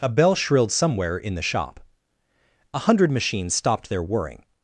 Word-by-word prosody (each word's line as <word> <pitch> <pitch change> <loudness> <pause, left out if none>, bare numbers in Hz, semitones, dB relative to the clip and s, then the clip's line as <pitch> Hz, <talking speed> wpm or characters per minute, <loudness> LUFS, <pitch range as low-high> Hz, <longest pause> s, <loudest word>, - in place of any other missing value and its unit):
A 135 - 0
bell 160 +11 +5
shrilled 135 - +2
somewhere 95 - 0
in 100 0 -7
the 85 - -7
shop. - - -3 0.9
A - - -3
hundred 200 -7 +4
machines 105 -8 -2
stopped - - -1
their 90 - -3
whirring. 80 - -5
115 Hz, 170 wpm, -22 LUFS, -, 0.9 s, bell